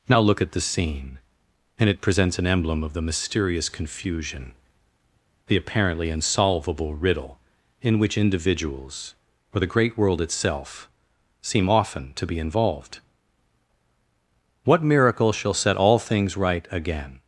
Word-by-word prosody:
Now 125 -3 +7
look 105 -2 +4
at - - -1
the - - -3
scene, 70 -7 -3 0.6
and 110 - +5
it 100 - -1
presents 95 -2 +2
an 90 - 0
emblem 80 -4 0
of 75 -1 -8
the 85 - -5
mysterious 85 +1 -1
confusion, 75 -8 -8 0.9
the - - +3
apparently 85 -6 -1
insolvable 80 -1 0
riddle, 90 0 -2 0.4
in 115 -4 +2
which 105 0 +1
individuals, 80 -9 -2 0.4
or - - -1
the - - 0
great 115 0 +1
world 95 -5 +2
itself, 80 - -4 0.5
seem 95 - +1
often 100 -11 +1
to - - -4
be 85 -2 -5
involved. 80 -2 -2 1.7
What 155 +4 +5
miracle 125 -7 +5
shall 100 -1 -2
set 100 -1 +2
all 105 +5 +6
things 100 -4 -1
right 90 -3 -1
again? 80 -7 -6
90 Hz, 135 wpm, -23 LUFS, 80-105 Hz, 1.7 s, Now